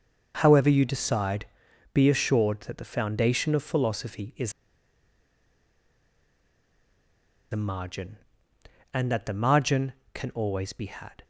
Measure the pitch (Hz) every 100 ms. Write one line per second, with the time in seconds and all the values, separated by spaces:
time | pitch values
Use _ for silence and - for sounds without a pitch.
0 | _ _ _ - 156 147 135 139 127 135
1 | - 110 95 104 - _ _ _ _ 143
2 | 135 139 - 127 104 107 - - - -
3 | 107 107 113 127 - 151 - 156 120 107
4 | 110 - 104 - 117 - _ _ _ _
5 | _ _ _ _ _ _ _ _ _ _
6 | _ _ _ _ _ _ _ _ _ _
7 | _ _ _ _ _ 107 104 95 90 -
8 | 92 107 _ _ _ _ - _ _ 131
9 | 127 117 - 101 120 143 131 135 135 -
10 | _ - - 117 107 95 95 - 104 -
11 | - -